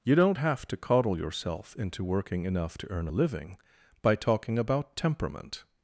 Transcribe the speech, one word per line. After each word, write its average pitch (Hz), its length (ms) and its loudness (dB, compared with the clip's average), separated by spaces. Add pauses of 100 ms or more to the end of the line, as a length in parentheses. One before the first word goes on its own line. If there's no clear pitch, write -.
You 131 120 4
don't 180 240 6
have 143 300 -2
to - 100 -6
coddle 120 400 4
yourself 82 580 -6
into 95 280 -6
working 92 420 -2
enough 87 320 -2
to - 140 -10
earn 85 160 -2
a 76 60 -2
living 95 460 -2 (460)
by 107 120 6
talking 113 440 0
about 135 380 -2
temperament. - 680 -4 (200)